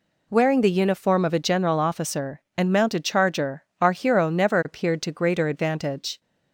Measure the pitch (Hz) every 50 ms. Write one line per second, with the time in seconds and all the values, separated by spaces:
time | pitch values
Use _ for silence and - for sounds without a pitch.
0 | _ _ _ _ _ _ 202 226 247 269 277 262 214 196 175 185 190 196 190 -
1 | - 196 185 185 180 165 170 165 - - 180 185 190 170 160 156 151 165 170 -
2 | 160 - - 147 139 135 135 - _ _ _ - 180 185 185 196 220 226 - 170
3 | - - - 196 190 185 160 - 143 139 135 156 _ _ _ _ 175 180 185 -
4 | - 254 247 196 165 160 165 180 190 208 214 180 160 156 - - - 170 165 160
5 | - 170 151 - 175 170 180 170 160 151 147 - 165 156 156 156 - 147 139 139
6 | - - - _ _ _ _ _ _ _